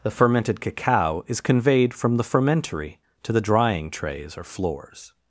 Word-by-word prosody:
The 110 - -2
fermented 120 +1 +2
cacao 80 0 0
is 120 -2 -4
conveyed 125 -1 +3
from 120 0 0
the 120 - 0
fermentary 125 - -1 0.2
to - - -5
the 115 0 +2
drying 105 -6 +1
trays 75 +2 -8
or - - -12
floors. - - -8
115 Hz, 160 wpm, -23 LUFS, 85-125 Hz, 0.2 s, conveyed